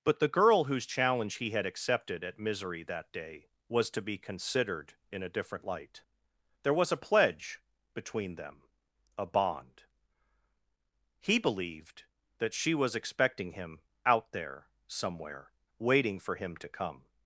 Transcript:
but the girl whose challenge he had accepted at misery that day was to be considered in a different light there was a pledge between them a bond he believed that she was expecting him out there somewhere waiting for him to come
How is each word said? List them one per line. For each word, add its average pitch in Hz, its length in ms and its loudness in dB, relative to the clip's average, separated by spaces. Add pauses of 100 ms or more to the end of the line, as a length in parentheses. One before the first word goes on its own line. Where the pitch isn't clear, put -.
but 151 160 4
the 151 80 4
girl 190 380 6
whose 131 200 -2
challenge 127 500 0
he 113 160 -6
had 104 140 0
accepted 92 580 -2
at 90 160 -10
misery 95 440 -4
that 82 280 -8
day 80 360 -12 (220)
was 117 220 2
to 110 100 -4
be 101 160 -6
considered 95 800 -4 (160)
in 98 100 -8
a 92 80 -6
different 98 360 -6
light 87 380 -8 (600)
there 143 100 2
was 170 180 2
a 165 60 0
pledge - 640 2 (320)
between 101 420 -6
them 71 280 -14 (540)
a 101 80 -4
bond 85 580 -2 (1400)
he 214 180 2
believed 90 680 -4 (340)
that 113 140 0
she - 200 0
was 131 220 2
expecting 110 560 0
him 82 280 -12 (260)
out 117 260 4
there 73 360 -10 (200)
somewhere 78 640 -8 (260)
waiting 117 420 2
for 92 160 -4
him 87 220 -8
to - 120 -14
come 73 340 -6 (220)